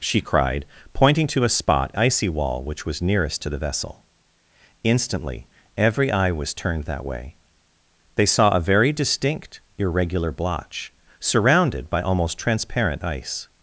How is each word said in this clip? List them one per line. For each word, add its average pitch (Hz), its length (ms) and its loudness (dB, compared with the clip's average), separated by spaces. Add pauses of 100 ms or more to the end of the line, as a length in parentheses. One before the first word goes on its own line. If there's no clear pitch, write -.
she - 180 0
cried, 69 460 0 (280)
pointing 147 340 4
to 131 160 0
a 117 60 2
spot 67 480 2
icy 113 320 0
wall 69 340 -2
which 76 220 -8
was 76 160 -4
nearest 90 400 0
to - 80 -6
the 73 100 -4
vessel. - 440 -6 (800)
Instantly 87 640 -2 (300)
every 113 340 2
eye 95 220 2
was 73 200 -4
turned 82 320 -4
that 69 200 -6
way. 64 320 -10 (800)
They 110 80 4
saw 104 260 4
a 92 100 4
very 101 300 4
distinct, 147 680 -4 (160)
irregular 87 560 0
blotch, - 600 -6 (280)
surrounded 120 680 2
by 85 120 0
almost 90 360 0
transparent 110 680 -2
ice. 76 460 -8 (140)